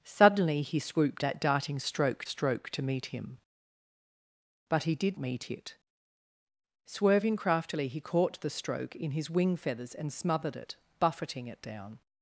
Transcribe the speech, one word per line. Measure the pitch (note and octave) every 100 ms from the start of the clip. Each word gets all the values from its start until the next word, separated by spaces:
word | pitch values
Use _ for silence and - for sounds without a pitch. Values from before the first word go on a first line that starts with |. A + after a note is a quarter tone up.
Suddenly | - - G#3 G3+ E3+ D3
he | C#3+ D#3
swooped | - - D3 -
that | C#3+ -
darting | D3+ C#3+ - C#3+
stroke | - - C#3 -
stroke | - - C#3+ A#2+ -
to | -
meet | C3+ C3 -
him. | C#3+ - B2+ _ _ _ _ _ _ _ _ _ _ _ _ _
But | D#3
he | E3 D#3
did | G3 F#3+
meet | C3 B2+ -
it. | - - - _ _ _ _ _ _ _ _ _ _
Swerving | - - G3+ G3+ A3
craftily, | G#3+ F#3+ E3 - D#3 C3+
he | D3
caught | - E3+ F3+ -
the | D3+
stroke | - - B2+ B2+
in | - D#3
his | D3 D3
wing | E3+ F#3
feathers | F3 - A#2 A#2+
and | - D3+
smothered | - F3 D#3+ D3+
it, | B2+ - - _ _
buffeting | E3 - D#3 C3+ A#2+
it | -
down. | A#2 G#2+ G2+ A2 _ _